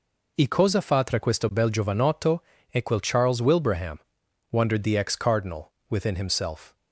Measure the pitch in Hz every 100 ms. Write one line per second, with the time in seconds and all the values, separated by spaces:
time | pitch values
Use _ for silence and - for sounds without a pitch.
0 | _ _ _ - 139 - 196 190 - 139
1 | 131 113 - 110 107 101 117 107 101 101
2 | 139 151 160 165 _ _ _ 127 - 107
3 | - 123 127 120 120 170 135 87 87 76
4 | _ _ _ _ _ 117 113 107 104 104
5 | 98 - 120 110 95 80 - _ _ 104
6 | 110 92 98 - 87 78 - _ _